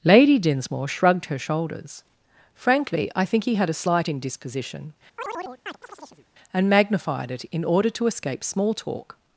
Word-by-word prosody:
Lady 255 - +9
Dinsmore 135 - -2
shrugged 180 +3 +3
her 150 -6 -5
shoulders. 155 +1 -6 0.5
"Frankly, 250 - +1
I 185 - +2
think 220 +3 0
he 245 - 0
had 200 -5 +1
a 160 - -3
slight 175 -1 +1
indisposition, 135 0 -7 1.6
and 190 +1 +2
magnified 200 -9 +2
it 125 -1 -8
in 165 -1 -5
order 185 +7 +2
to 235 +2 -2
escape 230 - -4
small 205 +3 0
talk. - - -10
175 Hz, 140 wpm, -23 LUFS, 150-205 Hz, 1.6 s, Lady